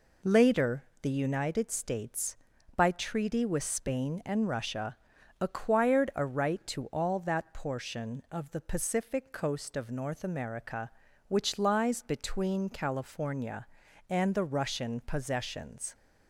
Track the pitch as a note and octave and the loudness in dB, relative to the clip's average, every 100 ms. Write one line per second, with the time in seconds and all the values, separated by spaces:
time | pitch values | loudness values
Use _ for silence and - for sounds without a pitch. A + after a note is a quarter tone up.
0 | _ _ F#3+ G#3 B3 G3 B2 B2+ - _ | _ _ 6 8 8 6 2 0 -6 _
1 | C#3 C3+ C3+ C3+ C#3+ F#3+ A3 - - A#2 | 0 2 2 2 0 0 -2 -4 -4 -4
2 | A2 - - - - _ - - F3 F3+ | -4 -6 -6 -8 -20 _ -8 2 2 2
3 | - A3 G#3+ A#3 A#3 D#3 - - - B2+ | -4 -2 0 0 2 0 0 -4 -2 -2
4 | C3+ E3+ - G#3 G#3+ A#2 - G#2+ A2 - | -2 -4 -2 0 0 0 -2 -4 -6 -8
5 | _ - - _ F#3 - - A3 A#3+ C4+ | _ -20 -20 _ -4 -2 2 4 6 4
6 | C#4 - C#3 C3 C#3+ F3+ - - B2 D#3 | 2 0 -2 0 0 0 -6 -8 -4 -2
7 | F3 F#3+ F3 D#3+ - - D3+ B2+ - A#2+ | 0 0 0 -2 -4 -8 -4 -4 -4 -6
8 | A2+ B2 - E3+ C#3+ D#3+ - F3 - A#3 | -6 -8 -8 -8 -6 -8 -2 -2 0 -2
9 | - C4 - - D3+ C#3+ - C#3 A#2 B2+ | 0 -6 -4 -4 -2 -2 -4 -6 -4 -6
10 | C3+ D#3 F#3 D#3+ A#2 A2+ - A2+ A2+ - | -4 -4 -4 -4 -4 -6 -6 -8 -8 -12
11 | - _ _ G3 - - G3+ G#3 A#3 A#3 | -20 _ _ 0 0 2 2 4 2 0
12 | - D3 - F#3+ F#3+ F#3+ F#3+ - C#3+ C3 | -2 -4 -2 0 0 0 -2 -2 -2 -2
13 | B2+ - D3 C#3 A2+ G#2+ - - - - | -6 -4 -2 -2 -4 -8 -12 -20 -20 -20
14 | - F3+ F#3+ G3 E3+ C#3 C3+ - A#2+ A#2 | -2 2 2 2 2 0 0 -2 -2 -4
15 | - D3 C3+ B2+ - - C#2+ - - - | -2 -2 0 -2 -2 -8 -12 -10 -12 -12
16 | _ _ | _ _